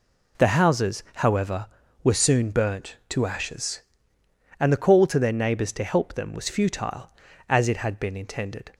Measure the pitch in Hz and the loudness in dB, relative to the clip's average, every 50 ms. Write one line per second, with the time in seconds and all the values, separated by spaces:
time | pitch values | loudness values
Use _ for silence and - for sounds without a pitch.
0 | _ _ _ _ _ _ _ - 127 104 101 156 185 170 139 120 117 98 104 - | _ _ _ _ _ _ _ 2 2 4 4 4 4 4 4 2 -2 -4 -4 -8
1 | - - _ - - 117 104 98 98 95 95 92 104 - _ _ _ _ _ _ | -14 -16 _ 0 2 2 2 2 -2 -4 -6 -8 -8 -12 _ _ _ _ _ _
2 | - 131 107 - - - 135 123 113 107 104 120 107 104 98 95 - - - _ | 2 2 2 4 2 2 4 2 2 0 0 0 0 0 -4 -6 -12 -16 -20 _
3 | _ _ - 135 117 95 95 - - - - - - - - - _ _ _ _ | _ _ -2 -2 -2 -2 -4 -8 -8 -10 -10 -10 -8 -8 -8 -10 _ _ _ _
4 | _ _ _ _ _ _ _ _ _ _ - _ 143 143 143 - - 190 196 185 | _ _ _ _ _ _ _ _ _ _ -6 _ 2 2 2 2 6 6 6 6
5 | 190 - - 143 123 113 113 113 113 113 117 113 110 - - - 104 - - 175 | 6 4 2 0 0 0 0 0 0 0 0 -2 -2 -6 -4 -8 -8 -2 0 -2
6 | - _ - - 107 107 104 - - - - - 208 190 - - - - - - | -2 _ -8 -10 -10 -8 -10 -8 -10 -6 -2 0 0 0 -2 -4 -6 -8 -8 -10
7 | - _ _ _ - - - _ - - 135 123 120 120 113 - - 113 104 - | -16 _ _ _ -20 -20 -20 _ -4 0 2 2 2 2 -2 -2 -4 -6 -4 -4
8 | - 98 95 98 95 - - - 104 98 107 - - - _ | -6 -6 -6 -8 -12 -10 -8 -8 -8 -8 -10 -14 -16 -18 _